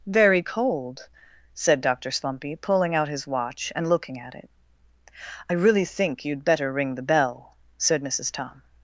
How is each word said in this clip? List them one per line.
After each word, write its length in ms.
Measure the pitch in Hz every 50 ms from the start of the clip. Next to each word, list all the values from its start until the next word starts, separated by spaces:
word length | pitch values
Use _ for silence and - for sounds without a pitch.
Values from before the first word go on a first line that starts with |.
| _
"Very 340 | 196 190 220 214 202 190 180
cold," 680 | 170 - - 220 240 262 185 143 127 123 131 - - _ _ _ _ _ - - _ _ _
said 260 | - - 170 151 131
Doctor 300 | 135 135 127 - - 135
Slumpy, 460 | - - - 135 135 131 - 143 156
pulling 400 | - - - 196 185 180 170 165
out 120 | 156 151
his 200 | 147 151 135 -
watch 440 | 143 135 127 120 120 135 - - - -
and 120 | - 165
looking 320 | 165 170 160 - - 131 127
at 140 | 120 127 -
it. 160 | - - _ _ _ _ _ _ _ _ _ _ _ _ - _ - - - - - -
"I 60 | -
really 320 | 175 175 175 220 220 202 180
think 400 | - - - 196 170 131 - -
you'd 220 | 147 147 139 143
better 260 | 170 160 151 143 135
ring 240 | 131 139 139 131 131
the 60 | 127
bell," 560 | 131 139 156 156 139 123 123 131 - - _ _ _ _ _
said 240 | _ - - 165 143
Missus 300 | 139 135 - - - -
Tom. 300 | - - 131 - - 135 _ _ _ _